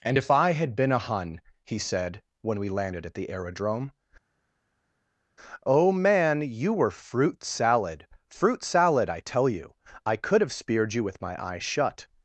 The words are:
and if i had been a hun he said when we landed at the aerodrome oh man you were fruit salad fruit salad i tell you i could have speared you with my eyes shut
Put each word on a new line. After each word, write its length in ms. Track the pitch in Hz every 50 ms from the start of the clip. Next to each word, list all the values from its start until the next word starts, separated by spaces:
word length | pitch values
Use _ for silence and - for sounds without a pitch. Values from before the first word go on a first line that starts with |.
| _
and 160 | 113 135
if 140 | 131 127 -
i 220 | 143 143 165 180
had 240 | 170 147 165 135 107
been 160 | 117 131 135
a 60 | 131 120
hun 420 | - - 113 98 90 85 80 85 _ - _ _ _
he 120 | - 113
said 460 | 104 - - - 92 90 90 87 98 _ _ _ _
when 200 | - 110 107 101
we 80 | 101 101
landed 360 | 95 98 98 95 90 85 82
at 100 | - _
the 160 | - - -
aerodrome 600 | 95 92 90 87 90 87 101 107 110 120 135 139 _ _ _ _ _ _ _ _ _ _ _ _ _ _ _ _ _ _ _ _ _ _ _ _ _ _ _ _ _ - - - - - _
oh 260 | - 131 147 170 190
man 500 | 190 185 185 202 208 185 170 156 147 151
you 320 | 151 139 113 110 139 202 233
were 180 | 190 135 107
fruit 500 | - - - - - 120 139 - - _
salad 640 | - - - - 120 113 120 117 101 87 80 76 - _ - _ _ _
fruit 340 | - - 175 220 254 - -
salad 460 | - - 175 175 175 156 127 104 85
i 120 | 82 85
tell 280 | _ - - 123 135 135
you 240 | 110 85 - - _ _ _ - - - _
i 120 | 110 110
could 240 | - - - 196 220
have 100 | 208 131
speared 420 | - - - - 113 110 110 110 104
you 100 | 120 110
with 180 | 98 95 -
my 200 | 98 90 90 -
eyes 220 | - 92 90 92 -
shut 440 | - - 147 139 113 - - - _ _ _